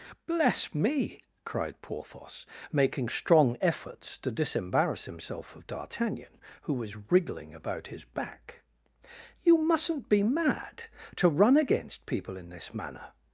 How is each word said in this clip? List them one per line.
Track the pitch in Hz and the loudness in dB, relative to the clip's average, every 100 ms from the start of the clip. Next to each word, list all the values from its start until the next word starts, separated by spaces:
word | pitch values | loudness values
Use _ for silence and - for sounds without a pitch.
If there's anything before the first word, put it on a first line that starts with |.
| - - | -20 -14
"Bless | - 330 277 - - | -4 2 2 2 -4
me!" | 147 208 302 196 - _ _ | 0 0 2 -2 -6 _ _
cried | - 117 80 - | -6 -4 -4 -6
Porthos, | - 76 - - - - - - - | -8 -8 -8 -16 -16 -16 -16 -18 -4
making | 147 135 139 117 | 0 0 0 -4
strong | - - 165 131 120 | -4 6 6 6 2
efforts | 180 - - - - - | -2 -2 -10 -14 -16 -8
to | 127 | -6
disembarrass | 117 156 110 92 123 165 113 | -4 -2 -2 0 0 0 -2
himself | - 82 - 85 - - | -8 -12 -10 -10 -10 -16
of | - | -10
D'Artagnan, | - 76 - 233 139 - _ - - | -10 -10 -4 -4 -4 -10 _ -20 -12
who | - | -6
was | 131 107 107 104 | -4 -4 -10 2
wriggling | 180 147 82 78 | 2 2 -8 -10
about | 80 117 87 - | -10 -6 -6 -8
his | - - | -12 -8
back; | - 233 - - - _ _ _ _ - - - _ | -6 -6 -10 -20 -20 _ _ _ _ -20 -20 -20 _
"you | 339 330 | 6 6
mustn't | 311 320 - 311 - | 6 2 2 -4 2
be | 208 | 4
mad | 202 294 320 87 - - - - - - | 4 2 2 0 -6 -14 -18 -18 -14 2
to | 175 | 2
run | 147 214 285 | 6 6 6
against | 285 120 - - - | 6 0 -2 -14 -4
people | 107 - 92 | -4 -4 -10
in | 87 | -10
this | 87 - | -12 -10
manner." | 110 78 65 - _ _ | -8 -8 -10 -16 _ _